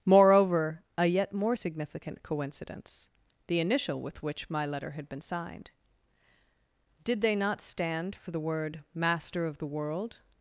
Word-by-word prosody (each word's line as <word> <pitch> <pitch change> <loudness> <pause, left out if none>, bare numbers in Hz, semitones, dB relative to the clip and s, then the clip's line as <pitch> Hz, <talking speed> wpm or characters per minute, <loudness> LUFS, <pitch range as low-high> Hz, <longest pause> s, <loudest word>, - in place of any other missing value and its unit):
Moreover, 190 -5 +8
a 175 - +4
yet 185 +3 +2
more 210 +4 +1
significant 155 -7 -5
coincidence, 145 -2 -8 0.4
the 170 -1 +1
initial 170 - +1
with - - -10
which 150 -1 -5
my 150 -2 -1
letter 145 -1 -5
had 150 -1 -10
been 135 +1 -9
signed, 170 +2 -8 1.3
did 235 -2 0
they 220 -2 +4
not 200 +1 0
stand 170 +2 -3
for 180 - -12
the 165 - -3
word 155 -1 -4
"Master 170 0 0
of 150 -2 -6
the 155 - -5
World?" 150 +9 -5
165 Hz, 150 wpm, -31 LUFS, 155-195 Hz, 1.3 s, Moreover